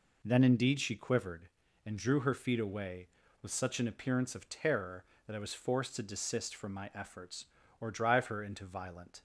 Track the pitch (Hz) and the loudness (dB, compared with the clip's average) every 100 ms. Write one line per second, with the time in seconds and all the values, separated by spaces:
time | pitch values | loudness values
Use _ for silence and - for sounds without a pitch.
0 | _ _ 104 123 131 120 127 143 - 107 | _ _ 4 8 8 8 6 2 -2 -6
1 | - 127 95 85 90 _ _ _ 110 104 | 0 0 0 -10 -14 _ _ _ -8 -2
2 | 110 143 131 123 - 117 104 104 98 90 | 2 4 2 -2 0 0 0 -4 -6 -8
3 | 90 _ _ _ 104 - 127 - 120 - | -14 _ _ _ -8 -2 -2 0 -2 -2
4 | 131 127 127 98 - - 160 120 92 92 | -2 0 0 -6 -12 -2 0 0 -2 -12
5 | _ _ - 107 104 - - 127 131 - | _ _ -10 -8 -8 -6 -2 -2 -2 -8
6 | 107 101 - 117 - - 104 98 101 104 | -8 -6 -4 -4 -6 -10 -10 -8 -10 -12
7 | 98 - 90 - - _ _ _ 113 101 | -12 -14 -14 -14 -16 _ _ _ -8 0
8 | 117 123 - 104 104 98 95 92 92 87 | 6 6 4 -6 -6 -10 -10 -8 -8 -12
9 | 87 - | -16 -20